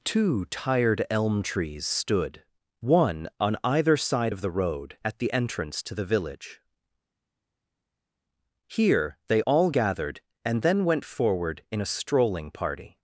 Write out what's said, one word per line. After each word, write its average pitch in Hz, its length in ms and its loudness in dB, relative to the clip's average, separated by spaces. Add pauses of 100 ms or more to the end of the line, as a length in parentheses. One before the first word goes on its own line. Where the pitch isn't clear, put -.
Two 165 420 0
tired 120 640 0
elm 107 340 2
trees 78 420 -4
stood - 580 -2 (380)
one 113 480 2 (100)
on 104 240 2
either 151 320 4
side 117 380 -2
of 98 100 -8
the 98 100 -2
road 82 520 -4
at - 160 -6
the 120 140 -2
entrance 113 500 -4
to - 120 -10
the 98 100 -4
village. 87 560 -4 (2000)
Here 110 500 2 (100)
they 110 140 4
all 156 300 2
gathered 98 540 -2 (240)
and 117 160 0
then 185 240 2
went 160 180 0
forward 90 680 -2
in 104 120 -2
a 98 100 -4
strolling 98 580 0
party. 78 540 -6